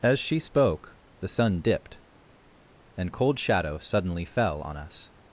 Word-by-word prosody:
As 125 +3 +5
she 160 - +2
spoke 140 - +2 0.2
the - - -5
sun 105 -8 +3
dipped, - - -1 1.0
and 90 -1 -4
cold 130 0 +1
shadow 75 0 +1
suddenly 90 -4 -1
fell 75 -3 0
on 75 +1 -9
us. 75 +1 -9
90 Hz, 145 wpm, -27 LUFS, 75-125 Hz, 1.0 s, As